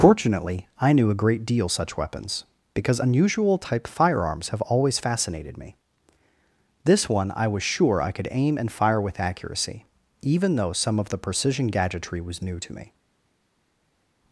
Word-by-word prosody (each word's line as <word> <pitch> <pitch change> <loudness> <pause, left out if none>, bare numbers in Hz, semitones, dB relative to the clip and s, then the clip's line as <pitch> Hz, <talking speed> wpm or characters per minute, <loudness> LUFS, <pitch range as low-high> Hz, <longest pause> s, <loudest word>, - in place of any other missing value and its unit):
Fortunately 95 - +5
I 135 +3 +5
knew 120 -7 +5
a 100 - -3
great 110 +1 +2
deal 120 -6 0
such - - -2
weapons, - - -5 0.3
because 125 -2 0
unusual 190 - +3
type 115 -6 -4
firearms 90 - +1
have 110 - -3
always 130 +1 +2
fascinated 85 - -3
me. - - -16 1.1
This 190 +2 +5
one 100 -3 0
I 110 0 0
was 100 -3 -2
sure - - +3
I - - -2
could - - -6
aim 140 +3 +1
and 115 -3 -3
fire 110 +1 +2
with 100 -2 -5
accuracy, 90 0 -4 0.4
even 170 +5 +2
though 90 -9 -1
some 105 +2 +1
of 105 - -5
the 100 - -4
precision 130 +7 0
gadgetry 90 -3 -3
was 85 0 -9
new 90 -2 -7
to 90 - -10
me. - - -17
110 Hz, 165 wpm, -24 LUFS, 95-135 Hz, 1.1 s, Fortunately